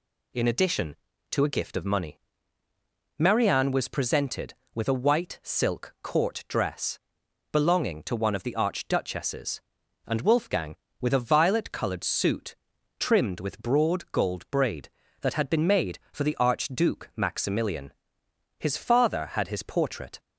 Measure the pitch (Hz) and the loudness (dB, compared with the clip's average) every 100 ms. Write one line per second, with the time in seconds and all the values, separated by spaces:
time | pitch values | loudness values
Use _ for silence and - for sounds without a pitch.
0 | _ _ _ 123 120 120 185 - 80 71 | _ _ _ 0 0 2 0 0 -4 -6
1 | _ _ _ - 143 104 85 95 92 101 | _ _ _ 0 2 0 -2 -4 0 0
2 | 80 - _ _ _ _ _ _ _ _ | -2 -10 _ _ _ _ _ _ _ _
3 | _ - 170 226 220 135 135 131 - - | _ 0 2 4 4 4 2 0 -2 -4
4 | 123 147 143 - 71 - _ 113 113 131 | 0 0 0 -4 -8 -12 _ -4 0 2
5 | 131 151 175 - - - 113 87 - _ | 2 0 -2 -14 -8 -2 0 -2 -10 _
6 | - 165 107 - - 117 90 - - - | -2 0 0 -4 -4 0 0 -2 -8 -8
7 | _ _ _ _ _ 151 151 180 113 78 | _ _ _ _ _ 0 2 2 0 -4
8 | - 117 110 101 123 113 101 - - 175 | -4 0 0 0 -2 -2 -2 -2 -2 -2
9 | - 90 - 71 57 - _ _ _ _ | -2 -6 -6 -8 -8 -10 _ _ _ _
10 | - 113 156 240 - 87 78 76 _ _ | -4 0 2 2 2 -4 -4 -10 _ _
11 | 123 131 117 151 170 220 214 - 107 92 | 0 0 4 4 4 0 -4 -4 -4 -2
12 | - - 175 113 - - _ _ _ _ | -4 0 0 0 -6 -20 _ _ _ _
13 | - 220 117 87 98 - 120 143 160 180 | 2 4 2 -2 -6 -6 0 2 2 0
14 | - 131 95 90 - 139 127 78 - _ | -2 0 0 -2 -2 0 0 -2 -12 _
15 | _ _ 131 - 139 156 170 202 101 82 | _ _ -4 -2 0 2 4 2 0 -6
16 | _ - 143 - 123 120 - 127 170 - | _ -2 -2 2 2 2 -4 0 0 0
17 | - - 95 - - 104 110 78 69 _ | -8 -4 -2 -2 -2 0 -2 -4 -8 _
18 | _ _ _ _ _ _ 151 - - 240 | _ _ _ _ _ _ -6 -4 2 4
19 | 240 90 78 - 98 104 - 175 160 - | 4 0 -4 -4 -4 -6 -4 -2 -2 -4
20 | - - _ | -12 -14 _